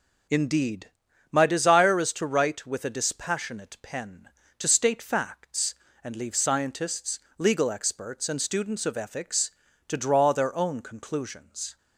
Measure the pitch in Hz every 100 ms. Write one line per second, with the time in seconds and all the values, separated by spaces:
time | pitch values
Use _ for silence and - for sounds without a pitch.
0 | _ _ _ 151 143 156 127 101 - _
1 | _ _ _ 147 160 170 156 170 190 185
2 | 156 - 156 139 147 151 135 131 135 123
3 | - - 170 170 - 113 98 - - 131
4 | 107 87 - _ _ _ 165 - 233 226
5 | - 220 113 - - - - - _ _
6 | 123 113 120 - - 139 139 - 165 -
7 | - - _ - 180 175 131 104 - -
8 | 104 127 - 147 - 196 208 214 165 117
9 | 104 135 175 - - _ _ _ - 147
10 | 131 139 143 139 131 170 180 135 - 113
11 | - 151 123 82 76 - - - _